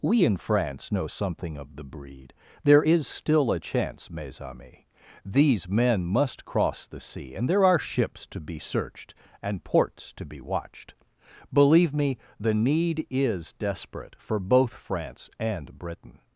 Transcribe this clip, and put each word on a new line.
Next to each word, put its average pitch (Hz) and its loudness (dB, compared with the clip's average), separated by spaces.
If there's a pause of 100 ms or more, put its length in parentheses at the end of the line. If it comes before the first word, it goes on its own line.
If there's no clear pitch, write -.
We 196 4
in 104 4
France 87 -2
know 95 2
something 82 -4
of 71 -12
the 73 -12
breed. 67 -14 (300)
There 147 8
is 160 2
still 147 0
a 87 0
chance, 82 -6
mes 76 -10
amis. 65 -16 (400)
These 110 2
men 107 2
must 117 -2
cross - -2
the 71 -12
sea, 67 -12
and 120 -2
there 196 2
are 185 4
ships - -4
to - -8
be 78 -8
searched - -6 (260)
and 101 -6
ports - 0
to - -8
be 71 -12
watched. - -8 (580)
Believe 143 6
me, 143 0 (200)
the 110 2
need 156 0
is 120 -2
desperate 92 -6
for 107 -4
both 120 4
France 80 -8
and 78 -6
Britain." 82 -12 (160)